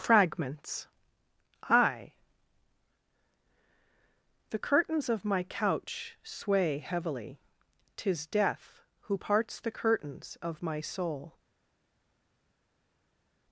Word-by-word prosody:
FRAGMENTS 165 - +3 0.7
I - - +4 2.4
The 220 - -2
curtains 305 +1 +2
of 220 -3 0
my 195 -3 +2
couch 180 - -2
sway 195 - +1
heavily: 160 - -5 0.6
'Tis 170 -6 -1
death, 210 +5 0 0.2
who 200 -2 -2
parts 210 +3 +1
the 230 - -3
curtains 220 -11 -1
of 165 -2 -5
my 155 -3 -3
soul. 160 -3 -4
185 Hz, 80 wpm, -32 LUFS, 155-215 Hz, 2.4 s, I